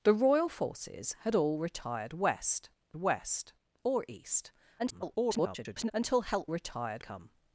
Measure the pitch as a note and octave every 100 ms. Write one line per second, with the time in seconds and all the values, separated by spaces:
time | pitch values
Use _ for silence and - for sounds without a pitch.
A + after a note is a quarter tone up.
0 | G#3+ G#3+ C4 D4 E4 - - - - -
1 | - - A3+ A3 D3+ D#3 E3+ - B2 A#2
2 | A2+ E3 F#3+ G#2+ - - - _ _ D#3
3 | F#3 A2 - - - _ _ _ A#3+ C4
4 | - G3+ - - - _ _ _ B3 -
5 | F3+ - A#3+ - E3+ F#2 A2+ - A3+ A3
6 | A#3+ B3+ - G3+ - E3+ - A#2+ A#2 G#2+
7 | - G2 E2+ _ _